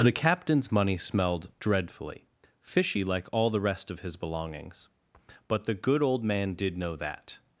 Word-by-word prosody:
The 120 +1 +8
Captain's 155 -2 +3
money 100 -3 +3
smelled 90 -2 -1
dreadfully 95 -5 -2 0.3
fishy, 180 - +1
like 95 -1 -2
all 115 0 +3
the 105 -2 +1
rest 100 -1 -1
of 90 - -9
his 90 -3 -7
belongings; 80 -3 -8 0.6
but 110 -1 -1
the 115 - 0
good 135 +10 +2
old 130 -4 +2
man 100 -3 0
did 95 -1 -2
know 85 -2 -4
that. - - -7
100 Hz, 165 wpm, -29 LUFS, 90-115 Hz, 0.6 s, The